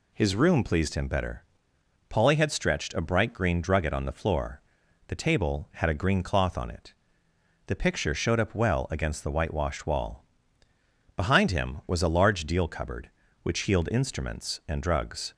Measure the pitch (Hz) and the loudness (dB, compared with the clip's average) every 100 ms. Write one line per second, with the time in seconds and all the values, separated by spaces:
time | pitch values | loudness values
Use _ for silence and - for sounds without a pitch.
0 | _ - 107 98 170 160 92 85 78 78 | _ 0 2 4 4 4 4 2 2 -2
1 | 67 69 60 58 _ _ _ _ _ _ | -2 -2 -4 -10 _ _ _ _ _ _
2 | _ 131 127 151 151 - - 76 - 87 | _ 2 4 4 2 0 0 0 -2 -4
3 | 80 90 113 - 90 87 82 95 78 67 | 0 0 0 0 0 0 2 2 2 -2
4 | 67 - 107 78 57 - _ _ _ _ | -4 -2 0 0 -2 -10 _ _ _ _
5 | - - 160 156 78 71 - - 80 76 | -10 -6 -2 0 0 -2 -6 -2 -2 0
6 | 92 95 87 101 92 - 60 - - _ | 2 0 2 0 0 -2 -8 -12 -20 _
7 | _ _ _ _ _ _ - - 180 - | _ _ _ _ _ _ -8 -2 -2 0
8 | - 73 - 113 107 98 113 69 - 80 | -4 -2 0 0 0 0 2 2 -2 -4
9 | 78 73 71 73 80 78 71 - - 71 | -4 -4 -4 -2 -2 -2 -4 -6 -4 -2
10 | 55 57 _ _ _ _ _ _ _ _ | -4 -10 _ _ _ _ _ _ _ _
11 | _ - 95 156 202 85 64 71 - 87 | _ -6 2 4 4 0 -2 -6 -4 0
12 | 87 85 101 90 76 85 82 - 60 60 | 2 4 4 2 -2 -2 -2 -4 -8 -8
13 | - _ _ _ 90 87 - 92 82 113 | -12 _ _ _ -4 -2 2 2 2 0
14 | 139 - 62 57 - - - 73 90 78 | -2 -4 -6 -8 -10 -10 -6 -4 0 0
15 | 58 - - | 0 -8 -10